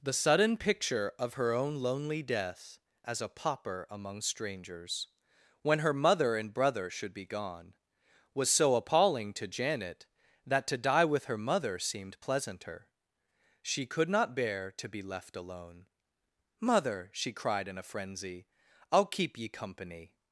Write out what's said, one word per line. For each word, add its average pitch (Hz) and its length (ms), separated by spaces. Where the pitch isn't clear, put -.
The 135 100
sudden 202 440
picture 117 600
of 123 160
her 120 180
own 139 220
lonely 143 480
death 104 560
as 117 160
a 107 80
pauper 101 600
among 101 320
strangers, 92 880
when 156 200
her 151 120
mother 143 440
and 107 180
brother 123 340
should 95 240
be 95 140
gone, 95 480
was 135 160
so 139 260
appalling 127 580
to 110 120
Janet 110 600
that 135 220
to 135 100
die 135 260
with 147 220
her 120 100
mother 113 420
seemed 95 420
pleasanter. 98 720
She 131 240
could 160 200
not 196 280
bear 101 340
to - 180
be 101 140
left 95 340
alone. 90 520
"Mother," 131 520
she - 220
cried 101 340
in 95 120
a 92 40
frenzy, 95 640
"I'll 196 160
keep - 280
ye 113 120
company!" 87 680